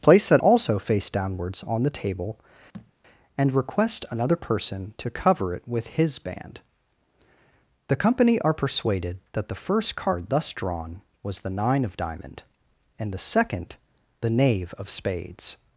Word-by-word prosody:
Place 205 Hz, +3 st, +9 dB
that -, -, +7 dB
also 200 Hz, -, +5 dB
face 100 Hz, 0 st, 0 dB
downwards 95 Hz, -2 st, -4 dB
on 115 Hz, +2 st, -2 dB
the 145 Hz, -, +2 dB
table, 100 Hz, -1 st, -6 dB, 1.0 s
and 140 Hz, -1 st, +2 dB
request 210 Hz, -, +1 dB
another 120 Hz, +8 st, +1 dB
person 105 Hz, -, -2 dB
to 120 Hz, -, -6 dB
cover 115 Hz, -, +1 dB
it -, -, -10 dB
with 115 Hz, -1 st, -4 dB
his 160 Hz, +1 st, +1 dB
band. -, -, -12 dB, 1.3 s
The 140 Hz, -, +2 dB
company 235 Hz, -, +4 dB
are 155 Hz, -, +3 dB
persuaded 95 Hz, -, -1 dB
that 110 Hz, -, -5 dB
the -, -, -6 dB
first 215 Hz, +4 st, -1 dB
card 90 Hz, +3 st, -3 dB
thus 145 Hz, +4 st, +1 dB
drawn 85 Hz, +1 st, -7 dB, 0.2 s
was 100 Hz, -2 st, -5 dB
the 95 Hz, -, -7 dB
nine 125 Hz, +7 st, +1 dB
of 95 Hz, -4 st, -8 dB
diamond, 80 Hz, -2 st, -8 dB, 0.6 s
and 105 Hz, -3 st, -6 dB
the 95 Hz, -, -7 dB
second 220 Hz, -, +2 dB, 0.4 s
the 115 Hz, -1 st, -1 dB
knave 115 Hz, -8 st, +2 dB
of 100 Hz, 0 st, -10 dB
spades. 90 Hz, -3 st, -2 dB
110 Hz, 150 wpm, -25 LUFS, 95-140 Hz, 1.3 s, Place